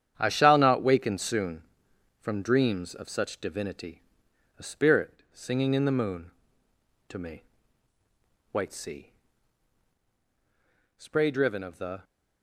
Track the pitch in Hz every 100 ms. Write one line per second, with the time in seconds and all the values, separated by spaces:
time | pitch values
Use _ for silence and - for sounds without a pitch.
0 | _ - 107 - 147 147 135 123 127 131
1 | 117 95 - 113 92 80 _ _ _ _
2 | _ _ - 104 98 127 127 95 87 -
3 | - - 101 - 98 87 101 87 87 78
4 | _ _ _ _ _ _ - - 151 131
5 | - _ _ - - 127 135 135 139 131
6 | 107 87 85 _ _ _ _ _ _ _
7 | _ 101 85 78 _ _ _ _ _ _
8 | _ _ _ _ _ 107 92 - - 73
9 | - _ _ _ _ _ _ _ _ _
10 | _ _ _ _ _ _ _ _ _ _
11 | - 151 151 135 135 101 92 87 90 95
12 | _ _ _ _